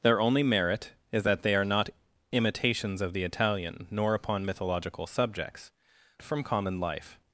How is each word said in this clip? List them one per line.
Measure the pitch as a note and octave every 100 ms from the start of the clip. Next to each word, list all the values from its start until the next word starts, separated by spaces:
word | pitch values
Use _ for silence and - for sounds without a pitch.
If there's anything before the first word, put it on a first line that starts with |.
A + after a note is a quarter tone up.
Their | A#2+ A2
only | A2+ C#3
merit | C#3+ G#2 F2 G#2 - - _
is | A2
that | G2+ G2
they | G#2+
are | G2
not | G2 G2+ G2+ - _ _ _
imitations | B2+ A2+ - B2 A2+ G#2 F#2+
of | F#2+
the | F#2
Italian | F2+ - F#2 G2+ E2+ - -
nor | G#2 G#2+
upon | G#2+ - G#2
mythological | G2 F#2 F#2 F2 E2+ - E2
subjects, | - A#2+ G2+ D2+ - - _ _ _ _ -
from | - D3
common | - G#2+ G2 F#2
life. | F2 D2 - - _